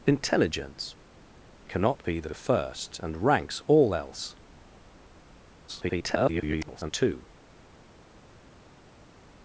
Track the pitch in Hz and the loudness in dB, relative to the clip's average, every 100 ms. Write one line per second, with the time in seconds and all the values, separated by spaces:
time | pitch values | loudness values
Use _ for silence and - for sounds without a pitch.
0 | - 143 - - 95 78 69 71 - - | 4 2 2 2 2 0 -8 -12 -14 -14
1 | - - - - - - - 90 104 135 | -20 -20 -20 -20 -20 -20 -6 0 0 0
2 | - 82 78 76 - 113 67 - - - | -4 -4 -6 -8 0 0 0 -8 -12 -8
3 | 82 80 113 127 67 - - 151 123 85 | -8 -2 2 2 0 -8 6 6 6 2
4 | 69 - - - - - - - - - | -4 -12 -14 -14 -20 -20 -20 -20 -20 -20
5 | - - - - - - - - 90 90 | -20 -20 -20 -20 -20 -20 -16 -6 -4 -2
6 | - - - 82 76 80 - - 78 - | -2 0 2 0 -2 -4 -4 -10 -8 0
7 | 117 65 - - - - - - - - | 0 0 -12 -20 -20 -20 -20 -20 -20 -20
8 | - - - - - - - - - - | -20 -20 -20 -20 -20 -20 -20 -20 -20 -20
9 | - - - - | -20 -20 -20 -20